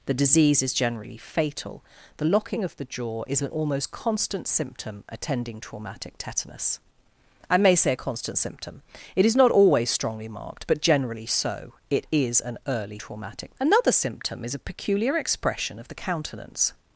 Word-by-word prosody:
The 135 Hz, -, 0 dB
disease 145 Hz, +1 st, +6 dB
is 130 Hz, -1 st, -1 dB
generally 120 Hz, -2 st, -2 dB
fatal. 150 Hz, +5 st, -4 dB, 0.3 s
The 150 Hz, -, -3 dB
locking 210 Hz, +5 st, +1 dB
of 180 Hz, -, -5 dB
the 140 Hz, -, -7 dB
jaw 115 Hz, -3 st, -6 dB
is 140 Hz, +1 st, +1 dB
an 140 Hz, -, -2 dB
almost 145 Hz, -3 st, -2 dB
constant 215 Hz, -5 st, -2 dB
symptom 110 Hz, -8 st, -3 dB
attending 120 Hz, -2 st, -5 dB
traumatic 105 Hz, -2 st, -11 dB
tetanus -, -, -3 dB, 0.7 s
I 180 Hz, -, +6 dB
may 190 Hz, -1 st, +7 dB
say 175 Hz, -, +5 dB
a 130 Hz, -, -1 dB
constant 120 Hz, -3 st, -5 dB
symptom. -, -, -4 dB, 0.3 s
It 190 Hz, -, +4 dB
is 225 Hz, +1 st, +4 dB
not 260 Hz, -2 st, +7 dB
always 190 Hz, -12 st, +6 dB
strongly 110 Hz, -1 st, -2 dB
marked, 105 Hz, -2 st, -12 dB
but -, -, +1 dB
generally 130 Hz, -9 st, +2 dB
so. -, -, -2 dB, 0.2 s
It -, -, -1 dB
is 130 Hz, -7 st, +3 dB
an 120 Hz, -1 st, -8 dB
early 105 Hz, -6 st, -4 dB
traumatic. 105 Hz, -1 st, -11 dB
Another 415 Hz, -, +5 dB
symptom -, -, 0 dB
is 120 Hz, +2 st, -5 dB
a 140 Hz, -, -8 dB
peculiar 220 Hz, +9 st, -1 dB
expression -, -, -1 dB
of -, -, -14 dB
the -, -, -13 dB
countenance. 170 Hz, -5 st, -2 dB
140 Hz, 165 wpm, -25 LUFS, 115-175 Hz, 0.7 s, may